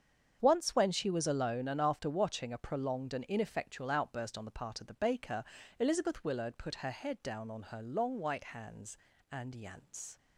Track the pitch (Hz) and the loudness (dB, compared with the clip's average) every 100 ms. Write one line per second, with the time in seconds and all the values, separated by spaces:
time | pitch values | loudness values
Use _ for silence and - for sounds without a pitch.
0 | _ _ _ _ 247 339 - - 190 175 | _ _ _ _ 8 8 4 4 4 4
1 | 202 170 156 143 123 120 131 143 151 147 | 2 2 4 4 4 2 0 4 4 4
2 | 151 160 202 - 120 120 - 143 135 127 | 0 2 2 0 -4 -6 -4 0 0 0
3 | 131 131 - 202 208 - - - 127 147 | -2 -4 0 0 0 -2 -6 -8 0 0
4 | - 120 113 - 107 - 117 - - - | 0 -2 -4 -6 -8 -6 -8 -8 -12 0
5 | 220 247 - 107 - - - - 254 330 | 2 2 -2 -4 -6 -16 -20 0 2 2
6 | 339 - 160 127 117 - 165 - 135 120 | 0 -2 0 0 -2 -4 -8 -4 -6 -4
7 | 277 247 - 110 110 110 104 110 113 151 | -6 -4 -4 -6 -6 -8 -8 -8 -4 0
8 | 247 247 156 139 - 120 110 110 104 - | 0 0 -2 -2 -6 -10 -10 -12 -12 -14
9 | _ _ _ 139 123 123 101 92 _ - | _ _ _ -8 -6 -8 -12 -14 _ -12
10 | - - _ | -10 -12 _